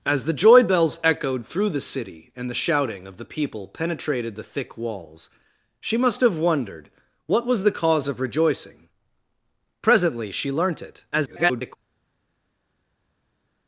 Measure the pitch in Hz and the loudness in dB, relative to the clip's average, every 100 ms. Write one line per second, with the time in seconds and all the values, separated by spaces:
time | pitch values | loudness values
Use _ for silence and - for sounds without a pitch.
0 | 143 147 120 147 220 247 196 180 165 - | 0 -2 -2 4 8 8 8 2 2 2
1 | 165 156 135 131 113 175 208 147 - 135 | 0 0 -2 -4 -4 -2 -2 0 0 0
2 | 101 82 - - 123 120 - 147 131 98 | -6 -14 -18 -10 -4 0 2 2 0 -6
3 | 95 95 117 - 143 107 95 - 170 165 | -12 -14 -10 -4 -4 -4 -12 -8 -6 -4
4 | - 131 113 104 - 139 127 - 117 101 | -4 -2 -4 -8 -10 -8 -8 -8 -6 -6
5 | 80 80 - _ _ _ _ _ - 233 | -12 -16 -16 _ _ _ _ _ -4 0
6 | 254 - 247 160 170 156 104 82 73 _ | 0 4 2 4 0 0 -4 -12 -20 _
7 | _ _ - 214 233 233 196 190 165 160 | _ _ -2 -2 0 0 0 0 0 2
8 | 135 113 127 135 160 131 - - _ _ | 0 -4 -4 2 2 0 -6 -16 _ _
9 | _ _ _ _ _ _ _ _ - 226 | _ _ _ _ _ _ _ _ 2 2
10 | 170 120 107 95 139 139 185 160 85 - | 2 -2 -6 -4 -2 -2 -2 -4 -10 -18
11 | _ 151 143 - 175 120 120 - _ _ | _ -4 -4 0 0 0 -8 -16 _ _
12 | _ _ _ _ _ _ _ _ _ _ | _ _ _ _ _ _ _ _ _ _
13 | _ _ _ _ _ _ | _ _ _ _ _ _